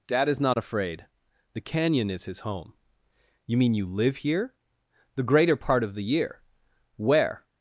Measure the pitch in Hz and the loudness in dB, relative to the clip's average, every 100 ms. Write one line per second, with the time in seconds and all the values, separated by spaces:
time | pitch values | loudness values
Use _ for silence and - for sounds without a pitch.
0 | - 123 143 135 139 117 - 107 92 80 | -2 0 0 2 2 0 -2 -4 -2 -6
1 | - _ _ _ _ 113 - 160 165 143 | -14 _ _ _ _ -14 -6 -2 2 2
2 | 104 92 - 90 110 95 - _ _ _ | 0 -4 -8 -10 -8 -8 -10 _ _ _
3 | _ _ _ _ - 120 123 107 92 95 | _ _ _ _ -2 2 4 2 -2 0
4 | 120 135 143 170 254 _ _ _ _ _ | 0 0 -4 -2 -4 _ _ _ _ _
5 | _ - 123 151 170 147 - 165 110 101 | _ -6 2 4 4 2 2 0 0 -4
6 | 101 156 - - _ _ _ _ _ - | -4 -2 -4 -10 _ _ _ _ _ -4
7 | 107 151 113 - _ _ | 2 2 2 -4 _ _